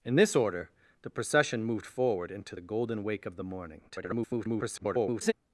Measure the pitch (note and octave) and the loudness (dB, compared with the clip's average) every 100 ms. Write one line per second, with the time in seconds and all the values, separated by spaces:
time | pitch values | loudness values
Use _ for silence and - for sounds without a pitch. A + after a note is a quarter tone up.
0 | - C3+ G#3 D3 G#2+ F2 E2 _ _ _ | 4 6 6 6 2 0 -8 _ _ _
1 | - - A2 D3+ C#3+ A#2+ A2+ A2 - - | -8 -6 2 4 4 0 -2 -2 -4 0
2 | B2+ G2 F2 G2 - F2 F2+ G#2+ A#2+ A2 | 2 2 -4 -10 -10 -14 -4 -2 -2 -2
3 | G2+ G#2 G#2+ F2+ F#2 F#2 E2+ D#2 - - | -2 -4 -6 -8 -8 -8 -10 -14 -14 -10
4 | F2+ A2+ A2+ A#2+ G#2+ A2+ A2+ - G#2+ A#2 | -4 -2 0 -2 0 -2 -2 -2 0 2
5 | G#2+ A2+ - - _ | 2 2 0 -2 _